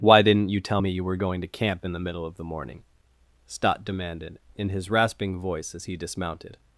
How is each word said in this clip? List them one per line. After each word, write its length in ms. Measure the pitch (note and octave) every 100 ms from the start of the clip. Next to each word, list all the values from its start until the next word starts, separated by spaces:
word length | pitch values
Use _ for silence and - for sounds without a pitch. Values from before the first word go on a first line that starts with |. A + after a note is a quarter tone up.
"Why 220 | G#2 G#2+
didn't 260 | G#2+ G#2 G2
you 100 | G2+
tell 200 | - G2+
me 140 | F#2+
you 100 | F#2
were 140 | F#2 F#2
going 240 | F#2+ F#2
to 80 | F2+
camp 360 | - A2 F2+
in 60 | F#2
the 80 | E2+
middle 260 | F2+ E2+
of 120 | E2 F2+
the 80 |
morning?" 380 | E2 D#2+ C2 - _ _ _ _ _ _ _
Stott 340 | - G#2 -
demanded 560 | G#2 F#2+ F2 E2 D#2+ F#2 _
in 140 | - G2
his 200 | F#2+ F2+
rasping 520 | A2+ A2+ - G2+ F2+
voice 340 | F#2 D#2+ D#2+
as 120 | E2+ -
he 100 | F2
dismounted. 600 | E2+ - F2 D#2+ - - _